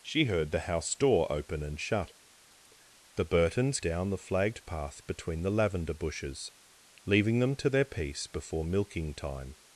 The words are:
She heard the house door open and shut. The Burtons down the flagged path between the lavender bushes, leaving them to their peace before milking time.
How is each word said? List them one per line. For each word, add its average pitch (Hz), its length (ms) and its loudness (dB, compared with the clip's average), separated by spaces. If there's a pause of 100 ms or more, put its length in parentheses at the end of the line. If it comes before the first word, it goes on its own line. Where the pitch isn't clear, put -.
She 156 240 2
heard 82 280 2
the 82 100 2
house - 340 -2
door 110 360 4
open 76 300 -4
and 76 180 -6
shut. 98 340 -2 (1000)
The 92 100 0
Burtons 87 560 4
down 87 320 -2
the 95 80 -2
flagged 98 460 -2
path 76 420 -8
between 82 360 -6
the 95 80 0
lavender 92 440 0
bushes, 76 560 -6 (540)
leaving 107 360 4
them 135 160 2
to 147 120 -2
their 135 160 4
peace - 420 -6
before 80 380 -6
milking 85 480 -2
time. 67 440 -8 (180)